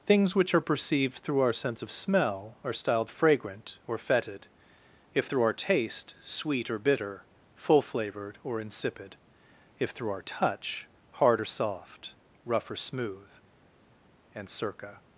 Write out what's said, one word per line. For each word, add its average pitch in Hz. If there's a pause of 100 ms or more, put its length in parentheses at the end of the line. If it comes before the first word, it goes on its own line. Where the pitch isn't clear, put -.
Things 202
which 185
are 165
perceived 139
through 139
our 127
sense 117
of 113
smell 113
are 123
styled 113
fragrant 113
or 113
fetid; 110 (640)
if 135
through 135
our 110
taste, -
sweet 131
or 113
bitter, 104 (300)
full 151
flavored 104
or 117
insipid; 107 (640)
if 123
through 113
our 98
touch, - (260)
hard 117
or 110
soft, - (300)
rough 117
or 107
smooth, 101 (1000)
and 101
circa. 104 (180)